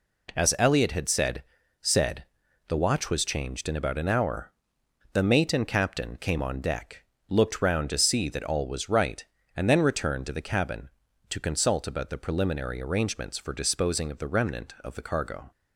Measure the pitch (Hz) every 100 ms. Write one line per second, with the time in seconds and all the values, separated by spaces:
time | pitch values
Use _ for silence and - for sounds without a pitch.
0 | _ _ - - 85 - 127 147 123 92
1 | 73 - 67 62 - _ _ _ - -
2 | 64 - - _ _ _ - 78 90 143
3 | - 80 - 78 65 65 - 76 71 65
4 | 85 117 95 57 - _ _ _ _ _
5 | _ 98 95 127 160 139 110 107 95 -
6 | 58 60 - 80 67 67 78 64 - -
7 | _ _ _ 98 110 - 95 82 71 78
8 | - 123 78 69 - 78 65 67 - 113
9 | 78 - - _ _ - 95 156 151 -
10 | 82 67 67 73 - 104 87 57 - _
11 | _ _ _ - 90 76 123 87 - 69
12 | - 73 - 82 95 73 64 62 65 95
13 | 110 - 57 - - 69 67 - 90 82
14 | 78 71 71 98 113 60 - - 64 -
15 | - 80 71 50 64 _ _